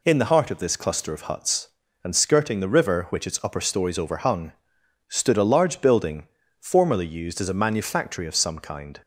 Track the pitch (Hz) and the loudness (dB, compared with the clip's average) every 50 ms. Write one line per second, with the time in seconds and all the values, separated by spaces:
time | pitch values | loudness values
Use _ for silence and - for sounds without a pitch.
0 | _ 170 160 139 117 - 131 139 131 - 98 - 90 85 - - - 98 85 - | _ 4 4 4 4 4 4 2 4 0 -6 -6 -4 -4 -4 -2 -2 -4 -4 -2
1 | - - 78 - - - - - _ - - - - _ _ _ _ _ _ _ | -4 -6 -8 -8 -6 -8 -8 -6 _ -4 -4 -4 -6 _ _ _ _ _ _ _
2 | _ 90 87 - - - 156 151 147 - 117 98 95 95 113 165 151 101 90 87 | _ -4 -2 -2 2 4 4 2 2 0 -4 -2 -2 2 2 2 4 4 0 -2
3 | 87 - - 82 - 92 - - - 107 - 92 - - - 101 92 90 85 92 | -2 -4 -6 -6 -4 -6 -6 -6 -6 -6 -6 -4 -4 -2 -2 -2 -2 -2 -2 -4
4 | 82 76 78 82 - 131 110 87 82 82 _ _ _ _ _ _ _ _ _ _ | -4 -4 -6 -2 0 0 0 0 -6 -12 _ _ _ _ _ _ _ _ _ _
5 | _ _ - - - - 113 104 101 107 131 156 185 175 - - - 135 123 107 | _ _ -6 0 2 2 4 4 4 4 4 4 4 2 -2 2 4 4 4 4
6 | 87 80 76 76 - _ _ _ _ _ _ _ - - - 185 180 165 120 95 | 2 -2 -8 -8 -14 _ _ _ _ _ _ _ -8 2 4 4 4 4 2 0
7 | 87 82 78 82 85 87 82 - 98 90 92 95 110 110 110 110 101 - - 170 | -2 -4 -6 -6 -6 -6 -6 -4 -4 -2 0 0 0 2 0 -2 -4 -2 -4 -4
8 | - - - - 87 80 - - - 85 82 76 - - 73 73 73 71 71 - | -4 -4 -8 -8 -8 -4 -2 -2 -2 -2 -4 -8 -12 -12 -12 -12 -12 -14 -16 -18
9 | _ | _